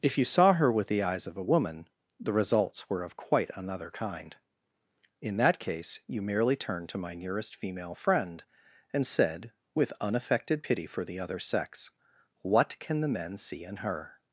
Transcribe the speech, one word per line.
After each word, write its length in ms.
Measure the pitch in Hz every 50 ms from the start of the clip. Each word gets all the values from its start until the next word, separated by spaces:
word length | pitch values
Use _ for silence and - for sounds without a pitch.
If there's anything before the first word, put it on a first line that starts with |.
If 160 | - 139 -
you 80 | 139 127
saw 280 | - - - 180 196 185
her 180 | 165 160 127
with 160 | 113 110 101
the 160 | - 104 101 101
eyes 240 | 90 92 92 -
of 100 | - 82
a 60 | 98 92
woman, 440 | 101 156 165 113 82 80 80 87 _ _ _ _ _ _ _
the 140 | - 113 101
results 560 | 107 101 - 120 107 98 - - - - _
were 140 | 98 90 90
of 120 | 90 -
quite 360 | - - - 151 123 92 - -
another 360 | 98 92 95 95 90 85 85
kind. 440 | - - 113 104 90 80 80 80 - _ _ _ _ _ _ _ _ _ _ _ _ _ _ _ _ _
In 160 | - 110 98
that 220 | 104 120 156 175 -
case 400 | - - 85 82 85 - - - _
you 140 | - 131 107
merely 340 | 98 101 101 107 113 123 139
turned 340 | - - - 95 87 87 -
to 80 | -
my 160 | 104 87 87 87
nearest 420 | 85 90 92 95 107 107 - -
female 380 | _ - 95 92 90 90 87 85
friend, 500 | - - 190 190 156 98 87 85 80 - _ _ _ _ _ _ _ _ _
and 140 | - 143 131
said, 460 | - - - 120 80 80 85 - 117 _ _ _ _ _
with 180 | 156 139 - - _
unaffected 640 | - 104 107 123 - - 127 113 - - 151 156
pity 260 | - - 123 98 80
for 160 | 82 - - 90
the 160 | 92 90 92
other 200 | 92 85 95 87
sex, 520 | - - - 101 78 - - - - - _ _ _ _ _ _ _ _ _ _
"What 360 | - 92 101 113 143 - - _
can 220 | - - 156 151
the 80 | 151 147
men 280 | 120 90 82 85 98
see 280 | 101 - - - 80 85
in 120 | 92 101
her!" 420 | 95 104 107 90 78 78 - - _ _ _